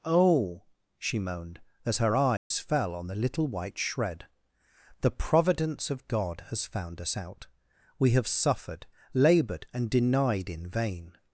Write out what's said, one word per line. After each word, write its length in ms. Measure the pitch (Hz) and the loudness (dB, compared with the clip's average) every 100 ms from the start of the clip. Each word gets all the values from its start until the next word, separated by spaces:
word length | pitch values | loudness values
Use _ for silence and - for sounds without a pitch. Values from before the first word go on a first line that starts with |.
"Oh!" 580 | 160 170 185 156 95 87 _ _ _ _ | 2 4 6 4 2 -6 _ _ _ _
she 220 | - 113 | -4 -4
moaned, 420 | 92 90 85 87 - _ | -4 -6 -8 -14 -20 _
as 140 | 120 - | -2 2
her 160 | 113 | 2
eyes 440 | 117 135 110 _ - | 4 2 0 _ -4
fell 360 | - 147 98 | 0 -2 -2
on 100 | 87 | -6
the 100 | 90 | -6
little 320 | 98 123 - 151 | -4 -2 -2 -2
white 300 | 98 95 - | -4 -8 -6
shred. 480 | - - 104 85 - _ _ _ _ _ _ - | -6 -4 -4 -6 -16 _ _ _ _ _ _ -2
"The 100 | 127 | -2
providence 800 | - - 160 165 175 160 147 - | 0 2 4 4 0 -2 -2 -2
of 180 | 131 - | -2 -4
God 360 | 113 92 85 - | -4 -2 -6 -4
has 180 | 113 - | -2 -2
found 360 | 101 85 87 | -4 -8 -6
us 160 | 87 104 | -4 -4
out. 300 | 87 - - _ _ _ _ _ | -6 -14 -20 _ _ _ _ _
We 140 | 131 | 2
have 160 | 123 113 | 4 4
suffered, 580 | - 147 127 - 80 - _ _ | 2 2 0 -4 -14 -16 _ _
labored 520 | 131 147 175 123 87 - | 4 6 6 2 -6 -8
and 160 | 123 117 | -6 0
denied 600 | 123 123 135 135 101 90 | 2 2 2 0 -2 -4
in 200 | 82 90 | -8 -6
vain." 480 | 110 113 90 82 _ _ | -4 -4 -6 -12 _ _